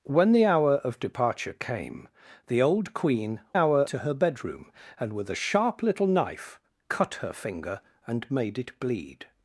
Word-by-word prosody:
When 170 +9 +5
the 230 -1 +8
hour 155 -8 +5
of 125 -3 -5
departure 120 -2 -2
came, - - -8 0.4
the 120 0 +2
old 180 +9 +2
Queen 110 - -1
hour 155 -6 +5
to - - -5
her 150 - -2
bedroom, 145 -2 -2 0.3
and 110 -3 -5
with 100 -1 -6
a - - -3
sharp 225 +2 +1
little 200 -3 +2
knife 185 -3 -1 0.3
cut - - 0
her - - -7
finger - - -7 0.3
and 115 +2 -5
made 120 -5 -2
it 125 - -8
bleed. 115 - -5
140 Hz, 165 wpm, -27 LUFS, 120-185 Hz, 0.4 s, the